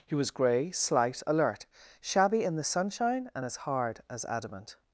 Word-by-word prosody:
He 155 - -4
was 140 -2 0
grey, 130 +4 +2
slight, 125 -7 +2
alert, 150 -9 +1 0.3
shabby 200 +3 +3
in 170 - -1
the 155 - -3
sunshine, 235 - 0
and 130 -1 -5
as 125 - -5
hard 125 -6 -3
as 125 -2 -7
adamant. 110 -3 -8
140 Hz, 170 wpm, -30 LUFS, 120-185 Hz, 0.3 s, shabby